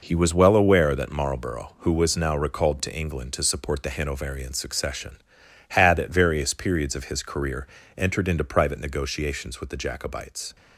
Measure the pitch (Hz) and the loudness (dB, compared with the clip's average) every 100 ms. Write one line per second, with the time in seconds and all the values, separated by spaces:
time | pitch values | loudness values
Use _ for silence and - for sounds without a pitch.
0 | - 85 85 85 92 107 101 95 76 67 | -2 2 2 6 6 8 6 6 6 0
1 | 60 73 71 67 60 58 - _ 90 80 | -4 -2 -2 -2 -6 -10 -12 _ 0 2
2 | 82 85 80 73 76 - 78 69 - 78 | 2 2 0 0 -2 2 2 2 -6 -6
3 | 78 67 64 - - - - 69 73 73 | -6 -6 -8 -2 -2 -2 -4 -4 -4 -4
4 | 73 69 69 67 62 - 69 - 71 - | -4 -4 -6 -8 -8 -8 -6 -4 -4 -6
5 | - - _ _ - - _ - 90 85 | -12 -16 _ _ -20 -20 _ 6 6 6
6 | 65 90 85 78 73 - 101 87 71 65 | 2 4 4 2 -2 -4 -2 0 -2 -6
7 | - 71 - 73 69 64 65 - - - | -6 -8 -6 -4 -4 -6 -10 -20 -20 -2
8 | 95 - 92 82 76 90 73 73 73 73 | 0 0 0 0 2 2 2 -2 -6 -4
9 | 69 - 73 69 - - - 67 69 58 | -4 -4 -4 -4 -10 -12 -10 -8 -8 -6
10 | - 53 - - - - _ | -8 -10 -12 -12 -12 -16 _